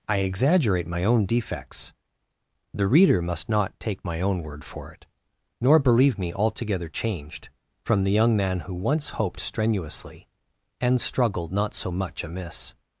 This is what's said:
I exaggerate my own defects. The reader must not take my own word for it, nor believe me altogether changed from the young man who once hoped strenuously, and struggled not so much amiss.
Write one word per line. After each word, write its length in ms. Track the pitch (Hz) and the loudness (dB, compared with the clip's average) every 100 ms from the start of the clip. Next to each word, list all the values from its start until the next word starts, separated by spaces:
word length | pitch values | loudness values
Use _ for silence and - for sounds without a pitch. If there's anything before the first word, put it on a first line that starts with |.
| - | -2
I 100 | 101 | 0
exaggerate 680 | 95 92 135 180 120 90 82 | 0 0 2 4 2 0 0
my 160 | 85 | 0
own 220 | 95 120 | 2 2
defects. 680 | 98 120 - 76 - - - _ _ _ _ _ _ _ _ | 2 0 -2 -8 -8 -12 -12 _ _ _ _ _ _ _ _
The 140 | - 98 | -2 2
reader 340 | 139 185 98 | 6 6 4
must 280 | 85 87 - | 0 -4 0
not 300 | 107 95 _ | 0 0 _
take 240 | - 98 | -6 -4
my 160 | 87 82 | -4 -2
own 220 | 95 92 | 0 -2
word 200 | 76 73 | -4 -10
for 280 | - 76 71 | -10 -10 -10
it, 140 | - - _ _ _ _ _ | -14 -20 _ _ _ _ _
nor 200 | 123 156 | 4 4
believe 380 | 131 117 139 98 | 6 4 4 2
me 160 | 87 | -4
altogether 540 | 92 113 - 104 95 82 | 0 -2 0 -4 -4 -4
changed 640 | - 113 87 76 - - _ _ _ | -4 -4 -4 -8 -14 -16 _ _ _
from 200 | - 101 | 0 2
the 80 | 95 | 4
young 240 | 101 117 | 4 4
man 260 | 107 95 92 | 4 2 -2
who 120 | - | -4
once 360 | 90 101 156 - | -4 0 0 -2
hoped 300 | - 98 - | -2 -2 -2
strenuously, 880 | - - 110 104 78 - 73 78 _ _ _ _ _ _ | -6 -2 0 0 -2 -6 -6 -14 _ _ _ _ _ _
and 220 | 123 123 | 0 2
struggled 500 | - - 120 90 82 | 0 0 0 0 -2
not 220 | 95 104 | -2 0
so 180 | - 95 | -2 -2
much 320 | 90 90 - | -2 -4 -6
amiss. 500 | 82 90 85 - - - _ _ | -8 -6 -6 -8 -10 -12 _ _